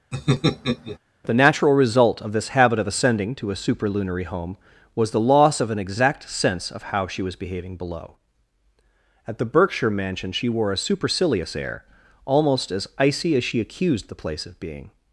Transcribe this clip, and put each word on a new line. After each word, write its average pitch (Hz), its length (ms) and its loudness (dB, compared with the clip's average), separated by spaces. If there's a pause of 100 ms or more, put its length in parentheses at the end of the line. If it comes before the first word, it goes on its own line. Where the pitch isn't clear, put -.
(1300)
The 117 80 0
natural 143 400 6
result 120 480 4
of 107 120 -8
this 107 160 -2
habit 120 280 6
of 98 80 0
ascending 110 500 0
to 104 140 -6
a 95 60 -2
superlunary 98 720 -2
home, 87 320 -8 (360)
was 113 160 0
the 117 100 0
loss 143 400 6
of 113 120 -2
an 107 80 -4
exact 104 520 -2
sense 95 400 -2
of - 240 -12
how 98 140 0
she - 140 -8
was 90 120 -4
behaving 90 440 -10
below. 85 380 -10 (1080)
At 110 120 -10
the 127 80 -2
Berkshire 143 440 2
mansion, 95 420 -4
she 120 180 -2
wore 110 220 0
a 95 60 -4
supercilious 139 760 -2
air, 67 280 -8 (420)
almost 135 440 2
as 95 160 -4 (120)
icy 143 380 2
as 120 80 0
she - 180 -2
accused 143 480 -2
the - 60 -12
place 78 300 -8
of - 140 -20
being. 73 320 -12 (200)